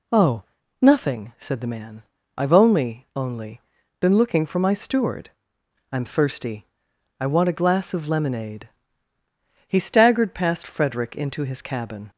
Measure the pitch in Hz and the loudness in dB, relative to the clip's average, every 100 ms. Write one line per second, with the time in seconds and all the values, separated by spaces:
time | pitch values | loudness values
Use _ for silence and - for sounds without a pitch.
0 | _ 226 165 113 _ _ _ _ 254 285 | _ 4 4 2 _ _ _ _ 4 6
1 | 151 120 107 _ - 127 120 113 110 110 | 0 -6 -10 _ -8 -6 -4 -8 -12 -16
2 | _ _ _ - 139 175 226 190 123 117 | _ _ _ -6 4 6 6 2 -2 -8
3 | _ 139 127 120 110 117 _ _ _ _ | _ -6 -6 -6 -10 -14 _ _ _ _
4 | 180 202 233 160 156 180 185 202 - 269 | 2 4 4 0 0 0 0 -2 -2 -2
5 | 214 104 - _ _ _ _ _ _ 131 | -2 -6 -14 _ _ _ _ _ _ -6
6 | 120 - 147 - 123 107 _ _ _ _ | -4 0 0 0 -8 -10 _ _ _ _
7 | _ _ 135 156 180 170 180 190 185 175 | _ _ -2 0 0 0 0 0 -2 -6
8 | 151 156 147 120 110 107 - _ _ _ | -2 -2 -2 -4 -8 -12 -16 _ _ _
9 | _ _ _ _ _ _ _ 190 - 226 | _ _ _ _ _ _ _ -2 2 6
10 | 233 233 214 - 175 170 - - 143 120 | 6 4 -2 0 -2 -2 -8 -2 -2 -2
11 | 117 - 143 143 135 131 - 127 113 107 | -6 -6 -6 -4 -6 -6 -6 -8 -6 -10
12 | 104 | -14